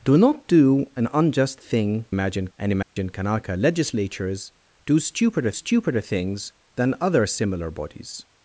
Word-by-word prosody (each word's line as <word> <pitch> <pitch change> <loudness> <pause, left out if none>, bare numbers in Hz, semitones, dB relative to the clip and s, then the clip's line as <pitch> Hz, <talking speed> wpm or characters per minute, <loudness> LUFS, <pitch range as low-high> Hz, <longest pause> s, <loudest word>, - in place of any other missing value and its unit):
Do 135 +2 +6
not 280 - +4
do 140 -5 +6
an 120 -2 0
unjust 135 -4 +2
thing 110 -1 -2
imagine, 95 0 -3
and 100 0 -3
imagine 95 -1 -3
Kanaka 100 +2 -3
Legislatures 100 - -2 0.3
do 150 +2 +4
stupider 170 +9 0
stupider 230 - 0
things 100 -1 -5 0.2
than 125 +1 +1
other 175 - +3
similar 95 -5 -3
bodies. - - -11
110 Hz, 135 wpm, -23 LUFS, 95-150 Hz, 0.3 s, Do